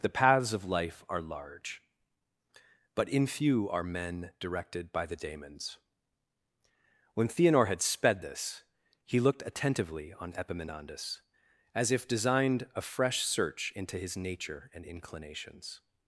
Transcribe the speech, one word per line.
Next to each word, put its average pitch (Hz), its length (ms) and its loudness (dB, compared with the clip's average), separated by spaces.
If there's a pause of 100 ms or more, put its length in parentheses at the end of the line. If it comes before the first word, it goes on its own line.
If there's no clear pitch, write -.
The 170 80 2
paths 131 420 6
of 98 140 -2
life 87 440 0
are 90 120 -2
large, 73 640 -10 (1120)
but 117 120 2
in 139 200 4
few 131 420 4
are 87 140 0
men 87 560 -6
directed 87 520 -6
by 85 140 0
the 82 100 -6
Daemons. 73 600 -12 (1400)
When 113 140 2
Theanor 151 400 6
had 95 160 -2
sped 101 400 2
this, - 420 -10 (400)
he - 160 2
looked 131 260 4
attentively 82 680 -2
on 87 220 -10
Epaminondas, 80 840 -8 (540)
as 113 160 2
if 127 160 0
designed 127 680 2
a 110 60 -4
fresh - 420 0
search - 520 -2
into 95 240 -6
his 92 160 -6
nature 90 580 -8
and 85 120 -14
inclinations. - 960 -12 (260)